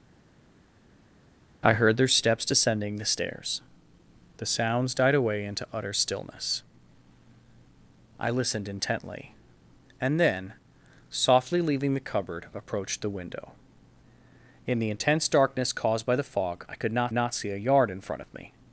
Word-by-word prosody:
I 110 Hz, -, +9 dB
heard 110 Hz, 0 st, +4 dB
their 130 Hz, +1 st, +4 dB
steps 115 Hz, -3 st, +5 dB
descending 110 Hz, -6 st, +2 dB
the 105 Hz, -, -8 dB
stairs, -, -, -1 dB, 0.7 s
the -, -, -10 dB
sounds 120 Hz, +3 st, 0 dB
died 130 Hz, +2 st, +4 dB
away 105 Hz, -7 st, +1 dB
into 100 Hz, 0 st, -6 dB
utter 100 Hz, -3 st, -6 dB
stillness. 100 Hz, -, -1 dB, 1.6 s
I 120 Hz, -, -1 dB
listened 115 Hz, -4 st, -1 dB
intently, 100 Hz, -1 st, -5 dB, 0.7 s
and 145 Hz, +6 st, 0 dB
then, 95 Hz, -, +2 dB, 0.6 s
softly 125 Hz, -, +3 dB
leaving 140 Hz, -3 st, 0 dB
the 135 Hz, -, -2 dB
cupboard, 90 Hz, -9 st, -5 dB
approached 95 Hz, -1 st, -5 dB
the 105 Hz, -, -3 dB
window. 95 Hz, -4 st, -10 dB, 1.1 s
In 125 Hz, -1 st, 0 dB
the 110 Hz, -1 st, -1 dB
intense 150 Hz, +9 st, +2 dB
darkness 130 Hz, -2 st, +3 dB
caused 110 Hz, -2 st, -1 dB
by 125 Hz, +1 st, +2 dB
the 145 Hz, -, -4 dB
fog 85 Hz, 0 st, -4 dB
I -, -, -9 dB
could 110 Hz, -, -4 dB
not 120 Hz, -1 st, -1 dB
not 120 Hz, +1 st, 0 dB
see 105 Hz, -, -3 dB
a 100 Hz, -, -5 dB
yard 130 Hz, +1 st, +4 dB
in 95 Hz, +1 st, -9 dB
front -, -, -8 dB
of -, -, -19 dB
me. -, -, -16 dB
115 Hz, 145 wpm, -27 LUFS, 105-130 Hz, 1.6 s, I